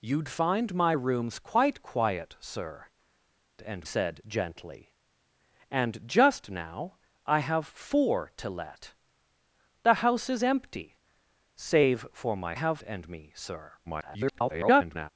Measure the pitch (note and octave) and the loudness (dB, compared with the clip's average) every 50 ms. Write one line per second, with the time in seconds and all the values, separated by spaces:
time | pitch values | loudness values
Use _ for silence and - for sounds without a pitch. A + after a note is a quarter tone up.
0 | - A2+ C3+ D#3 D#3 C3+ - - E3 E3+ F#3+ G#3+ A#3+ G#3+ F3+ F3+ F3 E3 D#3+ C#3+ | -2 -2 -2 -2 -2 -4 -2 0 2 2 2 0 0 -2 0 2 2 4 2 2
1 | B2 C3 B2+ A#2+ A#2 A#2 - - _ - - A3 C4 C#4+ - - - - - B2 | 2 2 2 2 0 -2 -6 -10 _ 0 2 4 4 4 0 -4 -18 -4 0 2
2 | A2+ G#2+ F#2+ F2 E2 _ - _ - - - A2 F2+ D#2+ D2+ - - - _ _ | 2 2 2 -2 -6 _ -16 _ -16 -10 -8 -6 -6 -6 -8 -12 -16 -20 _ _
3 | _ _ _ _ _ _ _ _ _ _ _ - - G#2+ G#2 F2+ D#2 - - A2+ | _ _ _ _ _ _ _ _ _ _ _ -16 -10 -10 -10 -8 -10 -2 0 0
4 | F#2+ E2+ D#2+ - - G#2+ G#2+ A2+ F#2 E2 E2 - - E2+ C#2 - - _ _ _ | 0 0 -2 -8 -14 -4 -2 -2 -2 -2 -6 -12 -14 -16 -16 -16 -20 _ _ _
5 | _ _ _ _ _ _ _ _ _ _ _ _ _ _ - C3+ B2 A#2 G#2+ A2 | _ _ _ _ _ _ _ _ _ _ _ _ _ _ 0 0 0 0 -2 -6
6 | G#2+ A#2+ - G3+ C4 C#4+ - - - - G2 F2+ E2 D#2+ E2 G2+ D#3 F#3 _ _ | -10 2 6 6 6 6 6 0 -10 -8 -8 -8 -8 -8 -8 -8 -8 -10 _ _
7 | _ _ _ _ _ - D3+ D#3 C#3 C#3 E3 E3 D#3 - - - - - - D4 | _ _ _ _ _ 0 2 2 2 0 0 -2 -2 -4 -16 -20 -6 2 2 4
8 | C#4 G3 A#2 F2+ D#2 - _ - - G#2+ F#2 F2 D#2+ D2+ - _ - - _ _ | 4 4 2 0 -2 -6 _ -8 -8 -6 -6 -6 -8 -8 -12 _ -20 -20 _ _
9 | _ _ _ _ _ _ _ _ _ _ _ _ _ _ _ _ _ A#3 A3+ - | _ _ _ _ _ _ _ _ _ _ _ _ _ _ _ _ _ 4 4 6
10 | A3+ A#3+ B3 A3+ - - C4 A3 A#3 B3+ C4+ C4 - - - G2 D#2+ - _ _ | 4 2 2 2 -2 -2 -2 0 2 2 2 0 -2 -6 -12 -12 -12 -12 _ _
11 | _ _ _ _ _ _ _ _ _ _ _ - - - - D#3 D3 C3+ B2+ A2+ | _ _ _ _ _ _ _ _ _ _ _ -16 -2 4 6 6 6 6 4 0
12 | - - _ - - A#2+ G#2+ F#2+ F2+ E2+ E2+ - D#3 D#3+ D#3+ C#3+ A2 - A2 F#2 | -4 -14 _ -6 -4 -2 -2 -2 -4 -6 -4 -2 -2 -2 -2 -2 -6 -8 -8 -8
13 | E2 E2 F2 D#2+ D#2 D2+ _ - - - F2+ D#2+ D#2 D2+ - _ _ E2 D#2+ D#2 | -8 -10 -12 -14 -14 -16 _ -14 -10 -10 -10 -10 -10 -18 -20 _ _ -8 -8 -6
14 | - - - G2+ A#2 C3+ _ - A#2+ B2 - E2 F2 A3+ B3 C#4+ F3+ E3 - D#2+ | -8 -8 -8 -4 -4 -4 _ -2 -2 -2 -2 0 4 6 6 6 4 2 -6 -8
15 | - D3 _ | -8 -8 _